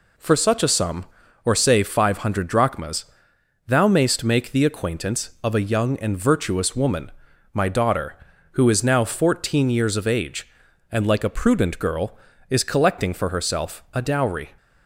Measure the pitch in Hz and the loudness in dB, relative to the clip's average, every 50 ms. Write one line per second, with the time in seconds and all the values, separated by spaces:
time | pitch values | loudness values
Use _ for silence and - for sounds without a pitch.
0 | _ _ _ _ - - 160 147 - 214 233 - 165 139 - - 95 85 82 87 | _ _ _ _ 2 2 4 4 4 2 2 2 0 0 0 0 -2 -2 -4 -8
1 | 92 - _ _ _ _ _ _ _ 117 107 - - 139 123 107 98 - - 117 | -10 -12 _ _ _ _ _ _ _ 0 0 2 4 4 4 4 2 0 0 2
2 | 107 104 98 - - 110 95 98 90 82 107 110 123 135 - - 80 76 80 - | 2 2 0 0 -2 -2 -2 -2 -4 0 2 2 2 2 0 -6 -10 -8 -10 -10
3 | - _ _ _ _ _ _ _ _ _ _ _ _ - 123 147 190 214 196 160 | -10 _ _ _ _ _ _ _ _ _ _ _ _ 0 2 2 4 4 4 4
4 | 131 123 - - - 113 117 123 - - - 131 143 151 - - - 87 82 82 | 2 2 0 -2 0 0 0 0 0 0 0 0 0 0 0 -4 -6 -6 -6 -4
5 | - 95 120 - - - - _ - 113 110 110 101 101 113 110 117 123 139 - | -4 -4 -4 -4 -8 -10 -14 _ -6 -2 0 0 0 0 0 0 0 -2 -2 -4
6 | 110 110 98 90 95 131 156 151 - - 92 92 92 - - 123 135 135 95 80 | -2 -4 -4 0 2 0 0 2 0 -2 -2 -2 -2 -2 -2 -2 0 0 -2 -4
7 | 71 - - - - _ _ _ _ _ _ 104 98 95 92 120 117 117 98 80 | -6 -12 -18 -20 -20 _ _ _ _ _ _ -2 -2 0 0 0 2 2 0 0
8 | 69 71 - - - - _ _ _ _ _ - 131 120 110 95 120 127 131 123 | -2 -6 -12 -18 -20 -20 _ _ _ _ _ 2 4 4 4 4 2 2 2 2
9 | 113 - - - 160 170 170 - - - - 147 135 127 120 117 117 110 98 107 | 0 -2 -2 0 0 0 0 0 -4 -2 0 2 2 2 2 0 0 0 -2 -2
10 | 95 110 120 120 85 67 - - - _ _ _ _ _ _ _ _ _ - 117 | -2 0 -2 -2 -4 -6 -10 -14 -14 _ _ _ _ _ _ _ _ _ -2 -2
11 | 104 104 107 107 - 104 - - - 233 247 160 104 87 82 - - 87 80 80 | 2 2 2 2 0 -2 -4 0 2 2 2 2 0 -2 -2 -4 -4 -4 -2 -2
12 | 90 - - - - _ _ _ _ _ 131 127 - - - 143 151 180 - - | -4 -6 -8 -20 -20 _ _ _ _ _ -2 -2 -2 0 0 2 2 2 2 0
13 | - 92 90 - 101 90 92 87 - - 92 78 78 - - - _ _ - 127 | -4 -4 -4 -4 -4 -4 -4 -4 -4 -4 -4 -4 -6 -8 -10 -18 _ _ -8 -6
14 | 123 139 143 143 139 107 87 76 73 - - _ _ _ _ _ _ | -4 -2 -2 -2 -2 -2 -4 -6 -10 -12 -18 _ _ _ _ _ _